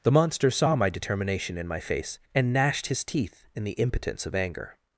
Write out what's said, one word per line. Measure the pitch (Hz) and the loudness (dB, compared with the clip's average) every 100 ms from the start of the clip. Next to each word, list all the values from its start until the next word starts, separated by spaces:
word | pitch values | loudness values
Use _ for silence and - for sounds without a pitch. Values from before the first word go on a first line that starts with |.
The | 123 | 6
monster | 143 165 - 135 | 4 4 2 2
saw | - 139 | 4 2
my | 131 98 | 4 2
determination | 90 - 101 98 95 - 87 | 0 -4 -2 0 -2 -4 -6
in | 85 | -4
my | 85 | -6
face | - 69 - - _ | -2 -4 -4 -12 _
and | 135 123 | 0 2
gnashed | 131 143 - - | 2 2 0 -4
his | 135 | -4
teeth | - 160 101 - - | -2 -4 -4 -8 -14
in | - | -6
the | 104 | -6
impotence | - 123 - - - | 0 0 2 -2 -6
of | - | -4
anger. | 95 92 78 - - _ | -2 -2 -4 -12 -14 _